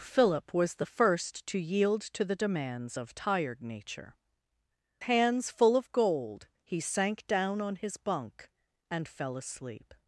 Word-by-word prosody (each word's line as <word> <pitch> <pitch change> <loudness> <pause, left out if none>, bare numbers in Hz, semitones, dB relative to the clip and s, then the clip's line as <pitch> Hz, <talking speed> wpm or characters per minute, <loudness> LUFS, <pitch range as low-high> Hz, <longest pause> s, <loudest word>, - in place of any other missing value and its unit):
Philip 230 - +3
was 175 -1 +2
the - - -3
first 185 -8 +2
to 200 - -2
yield 200 +5 +2
to 215 0 -3
the 200 +1 -1
demands 135 - -3
of 125 -2 -8
tired 165 - -1
nature. 110 -3 -11 0.9
Hands 240 0 +3
full 235 +1 +6
of 260 - -1
gold, 155 - +1 0.2
he 175 -4 -4
sank 200 +6 -1
down 195 0 +1
on 200 -1 -4
his 205 +1 -6
bunk 160 - -5 0.4
and 165 -3 -4
fell 130 -4 -7
asleep. 125 -3 -10
190 Hz, 150 wpm, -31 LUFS, 135-210 Hz, 0.9 s, full